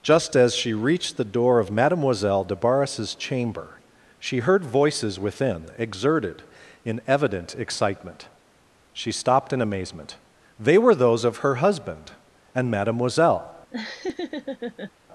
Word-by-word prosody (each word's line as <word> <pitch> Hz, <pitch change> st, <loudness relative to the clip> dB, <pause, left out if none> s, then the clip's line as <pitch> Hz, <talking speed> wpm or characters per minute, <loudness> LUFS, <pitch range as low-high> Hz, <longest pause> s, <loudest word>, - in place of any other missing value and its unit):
Just 160 Hz, +1 st, +4 dB
as 120 Hz, -1 st, +6 dB
she 125 Hz, -2 st, 0 dB
reached 155 Hz, -, -1 dB
the 130 Hz, -, -2 dB
door 120 Hz, +3 st, +3 dB
of 105 Hz, -4 st, -1 dB
Mademoiselle 110 Hz, -, +1 dB
de 100 Hz, +2 st, -5 dB
Barras's 130 Hz, -2 st, 0 dB
chamber, 120 Hz, -6 st, -6 dB, 0.4 s
she 130 Hz, -, -4 dB
heard 185 Hz, +9 st, +3 dB
voices 140 Hz, -, 0 dB
within 100 Hz, -4 st, -3 dB
exerted 115 Hz, +8 st, -2 dB, 0.4 s
in 115 Hz, +1 st, -6 dB
evident 130 Hz, -, 0 dB
excitement. -, -, -5 dB, 0.6 s
She -, -, -6 dB
stopped 130 Hz, +2 st, +1 dB
in 130 Hz, -, 0 dB
amazement. 100 Hz, -5 st, -6 dB, 0.4 s
They 125 Hz, +7 st, +6 dB
were 235 Hz, -1 st, +7 dB
those 115 Hz, -, +3 dB
of 120 Hz, -1 st, 0 dB
her 140 Hz, -2 st, 0 dB
husband 140 Hz, -, -2 dB, 0.4 s
and 125 Hz, -1 st, -1 dB
mademoiselle. 120 Hz, +11 st, +1 dB
125 Hz, 125 wpm, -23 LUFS, 110-140 Hz, 0.6 s, were